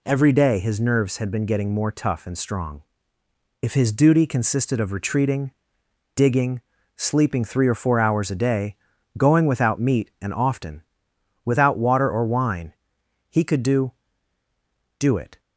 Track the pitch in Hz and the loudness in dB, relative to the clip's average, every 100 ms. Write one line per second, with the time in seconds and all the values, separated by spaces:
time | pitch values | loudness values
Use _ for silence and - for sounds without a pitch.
0 | - 135 147 135 143 101 110 104 120 117 | -2 4 4 6 4 2 -2 -2 0 0
1 | 101 - 107 107 104 104 101 104 107 - | -2 -4 -4 -4 -2 -2 -2 -2 -4 -4
2 | 110 82 - 87 - 98 80 73 _ _ | -4 -4 -8 -12 -8 -6 -8 -12 _ _
3 | _ _ _ _ _ _ 120 143 120 107 | _ _ _ _ _ _ -4 0 0 4
4 | 156 160 160 131 113 139 - 117 101 98 | 6 6 2 -2 -2 -4 -4 -4 -4 -4
5 | - 143 139 139 135 _ _ _ _ _ | -2 0 0 -2 -6 _ _ _ _ _
6 | _ - 139 127 127 127 _ _ _ - | _ 2 2 2 -2 -6 _ _ _ -10
7 | - 147 151 131 113 131 131 113 127 120 | -2 0 2 0 -2 2 2 2 0 2
8 | 110 104 98 92 123 107 104 - _ _ | 2 0 -4 -2 -2 -2 -4 -10 _ _
9 | _ - 135 160 160 123 117 101 123 123 | _ 0 4 4 2 2 0 2 0 0
10 | 101 _ 101 101 131 123 85 76 _ _ | -2 _ -8 -2 -4 -4 -10 -14 _ _
11 | _ _ _ _ - 120 143 104 117 131 | _ _ _ _ -2 2 2 2 0 2
12 | 135 104 113 123 127 87 82 _ _ _ | 0 -2 -2 -2 -2 -6 -10 _ _ _
13 | _ _ _ 165 160 143 123 135 131 _ | _ _ _ -4 0 -2 0 0 -2 _
14 | _ _ _ _ _ _ _ _ _ _ | _ _ _ _ _ _ _ _ _ _
15 | 143 101 - - _ | 0 0 -6 -20 _